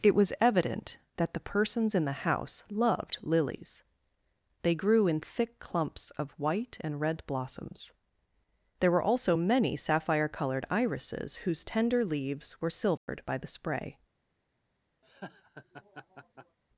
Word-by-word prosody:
It 205 -2 +8
was 200 -2 +5
evident 215 -7 +2 0.2
that 170 -1 -1
the - - -3
persons 215 +4 +1
in 180 -5 +3
the 140 -1 -4
house - - 0
loved 230 +2 +1
lilies; 160 -4 -1 0.8
they 170 - +4
grew 205 +5 +4
in 155 -2 +2
thick 235 +8 -4
clumps 165 -3 -3
of 145 -1 -5
white 180 +12 -2
and 150 -2 -5
red 160 +1 -1
blossoms; 130 -2 -6 0.9
there 180 -1 +5
were 175 -2 +4
also 215 -4 +4
many 215 - +3
sapphire 155 0 +2
colored 135 -3 -3
irises 240 +3 -1
whose 165 -2 +1
tender 235 +2 +2
leaves 140 -4 -3
were 165 - 0
silvered 170 0 -1
by - - -2
the - - -10
spray. - - -4
170 Hz, 130 wpm, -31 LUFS, 155-215 Hz, 0.9 s, It